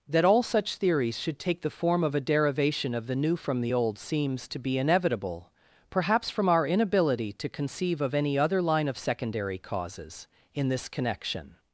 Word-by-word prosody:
That 165 +3 +4
all 215 +6 +7
such 215 -3 0
theories 145 - +1
should 155 -4 -4
take 175 -1 -2
the 155 - -2
form 170 +2 +1
of 150 -2 0
a 145 - +2
derivation 145 -1 +1
of 115 -1 -4
the 130 - -2
new 155 +5 +1
from 140 -7 -3
the 120 +1 -1
old 115 -4 0
seems 135 -3 -3
to - - -6
be 130 0 -2
inevitable, 130 - 0 0.4
perhaps 210 +6 +2
from 210 -4 0
our 165 -2 +5
inability 170 - +2
to 145 - -6
conceive 150 +4 -3
of 140 0 -1
any 145 -1 +1
other 180 +6 +3
line 155 -3 +2
of 135 - -4
secondary 110 -6 -3
causes, 90 -2 -8 0.3
in 140 -2 -1
this 130 -1 -2
connection. 120 - -4
145 Hz, 190 wpm, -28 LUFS, 125-170 Hz, 0.4 s, all